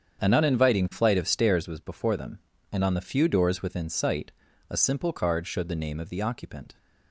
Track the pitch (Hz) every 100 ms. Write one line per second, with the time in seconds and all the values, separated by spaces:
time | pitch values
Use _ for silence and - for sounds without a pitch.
0 | _ _ 98 123 156 123 131 101 92 -
1 | 113 98 85 - 113 87 80 80 - -
2 | 113 101 64 - _ _ _ 98 95 90
3 | - 131 165 98 90 90 92 90 82 -
4 | 143 76 - _ _ _ _ - - 139
5 | 170 - 87 82 85 - 85 82 78 76
6 | 82 92 107 123 - - 62 - _ _
7 | _